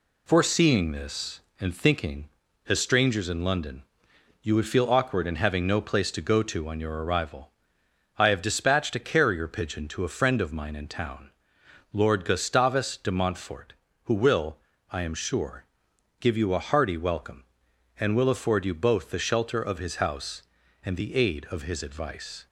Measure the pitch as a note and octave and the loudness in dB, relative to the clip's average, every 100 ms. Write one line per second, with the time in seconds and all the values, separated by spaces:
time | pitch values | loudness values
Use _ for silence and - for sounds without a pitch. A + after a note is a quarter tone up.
0 | _ _ - E3 - - E3 A#2 E2 C#2+ | _ _ 4 4 6 4 6 6 2 -4
1 | C#2 - - - _ _ F#2+ D#2+ D3+ D3 | -8 -8 -10 -12 _ _ -4 2 2 2
2 | E2 C#2+ C#2+ _ _ _ - G2 - B2+ | -4 -8 -12 _ _ _ -2 0 2 4
3 | C3 G#2+ F2 E2+ F2+ F#2 D2 C2+ - _ | 4 0 -2 -2 0 -2 -4 -12 -18 _
4 | _ _ _ _ G#2+ G#2+ A2 B2+ A#2+ B2+ | _ _ _ _ 0 2 4 2 4 2
5 | B2+ F#2+ E2 D#2+ G2+ F2+ F2+ G#2 - G#2 | 2 -2 -2 0 0 2 2 0 2 0
6 | F2+ - D#2 A2 G#2+ F2 D#2 D#2+ D#2+ D#2 | 0 -4 0 2 2 -4 -6 -6 -6 -6
7 | D#2+ F2 D#2 C#2 C#2 _ _ _ _ _ | -2 -2 -2 -10 -18 _ _ _ _ _
8 | _ - G#2+ F#2+ G#2 - C3+ D3 - A#2+ | _ 4 4 6 0 0 2 2 0 -8
9 | - D#3+ C3 F2 D#2+ - E2 - D2+ - | 0 2 4 2 -4 -4 -6 -6 -8 -4
10 | D2+ - C3 B2 E2 D#2 D2+ D2+ D2 - | -6 0 0 2 -2 -4 -8 -10 -10 -8
11 | D2+ C#2 C2 _ _ _ _ - _ G#2 | -8 -10 -18 _ _ _ _ -20 _ 0
12 | G#2+ G#2+ F2 F#2 - B2+ B2+ C3 B2 - | 2 2 0 -2 2 2 4 2 -2 -6
13 | G#2+ F#2 F#2 F2 - C2+ - - _ _ | -2 0 0 -2 -12 -14 -16 -20 _ _
14 | - G#2 C3+ G2+ D#2 D2+ _ _ _ F#2+ | -2 4 4 4 -2 -10 _ _ _ -4
15 | E2+ D#2+ - A#2+ C#2+ - _ _ _ _ | -4 -4 -4 -2 -4 -8 _ _ _ _
16 | _ _ A#2+ A2 G#2 F2+ - D3 A#2+ E2 | _ _ 0 2 0 0 2 2 2 0
17 | F2 D#2+ - B1 _ _ _ _ _ - | -2 -2 -6 -20 _ _ _ _ _ -4
18 | G#2 A2 C3 B2 - G#2 F#2+ E2 A#2+ G#2+ | 0 2 2 0 0 0 0 0 2 2
19 | - F2+ - A#2 A2+ A#2 G#2+ F2 F2+ - | -2 -6 0 0 0 -4 -4 -6 -6 -2
20 | F2+ C#2+ - - _ _ _ _ G2+ F2+ | -2 -2 -10 -14 _ _ _ _ -6 -4
21 | G#2+ B2+ A2+ D2 - E2+ D2 E2 D2 - | -2 0 0 -2 -8 -8 -6 -8 -8 -8
22 | D2+ - - - - | -10 -10 -14 -16 -18